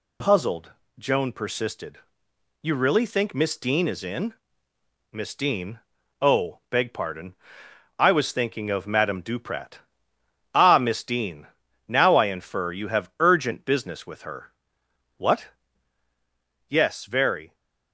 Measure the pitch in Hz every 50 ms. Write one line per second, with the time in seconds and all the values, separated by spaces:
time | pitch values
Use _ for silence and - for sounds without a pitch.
0 | _ _ _ _ - 202 202 180 131 110 87 82 80 - _ _ _ _ _ -
1 | - - 135 135 135 127 110 - 107 98 - - 113 107 - _ - 76 71 -
2 | _ _ _ _ _ _ _ _ _ _ _ _ - 156 151 127 131 135 160 220
3 | 247 - - 196 208 202 - 131 156 156 - - - 123 135 165 180 135 95 -
4 | 98 90 95 120 196 233 - _ _ _ _ _ _ _ _ _ _ _ _ _
5 | _ _ - 107 104 - - - 139 143 120 92 90 95 113 113 _ _ _ _
6 | _ _ _ _ 139 143 131 107 90 82 - _ _ _ - 123 127 120 - -
7 | 90 82 78 80 82 95 - _ _ - - - - - - - _ _ _ -
8 | 135 180 190 156 131 - - 131 120 113 - 113 107 104 101 98 90 104 107 107
9 | 107 101 98 92 85 113 120 120 _ - 82 69 64 - - - _ _ _ _
10 | _ _ _ _ _ _ _ _ _ _ - 143 175 185 165 143 127 117 110 -
11 | - - 120 123 113 92 80 73 73 - _ _ _ _ _ _ _ - 113 131
12 | 160 185 170 131 110 101 95 90 - - - 101 90 87 87 95 107 98 107 107
13 | 92 - _ _ 160 175 180 165 135 165 - - _ - 139 131 - 92 80 -
14 | - - 80 - - - 71 64 - - _ _ _ _ _ _ _ _ _ _
15 | _ _ _ _ 95 107 190 - - - _ _ _ _ _ _ _ _ _ _
16 | _ _ _ _ _ _ _ _ _ _ _ _ _ _ 135 156 147 107 - -
17 | - 98 110 131 135 123 98 80 78 - _ _ _ _ _ _ _ _